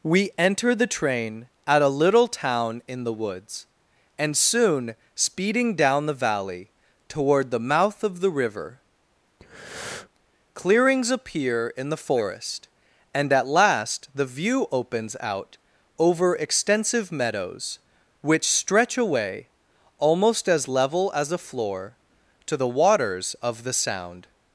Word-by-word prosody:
We 185 +5 +2
enter 195 +8 +3
the 245 +1 +1
train 115 - -3 0.2
at 145 +1 +5
a 140 -1 +2
little 210 +10 +5
town 120 - -3
in 125 -1 -9
the 115 -1 -4
woods 105 -2 -9 0.5
and 150 0 -2
soon 145 - +3 0.2
speeding 220 +4 0
down 145 -2 +2
the 150 -2 -3
valley 95 -6 -4 0.4
toward 140 -3 +1
the - - -1
mouth 180 - +1
of 195 -5 -3
the 195 +1 +1
river. 120 - -5 1.7
Clearings 250 +6 +3
appear 130 - -2
in 130 +3 -7
the 155 - -4
forest, - - -4 0.5
and 140 0 0
at 135 -1 +4
last 145 - +3
the 140 0 -2
view 185 - -2
opens 120 -3 -4
out - - -7 0.4
over 175 +2 +3
extensive 210 +5 +1
meadows 120 -9 -5 0.4
which 160 +2 +2
stretch 230 +4 +3
away, 245 -2 -2 0.5
almost 190 +10 +2
as 160 -7 +2
level 135 +9 0
as 145 +2 -2
a 180 - -1
floor, 100 - -8 0.5
to 155 - -2
the 130 -3 -1
waters 135 - +2
of 120 -1 -5
the 130 0 -5
sound. 90 -5 -3
145 Hz, 130 wpm, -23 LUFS, 120-195 Hz, 1.7 s, at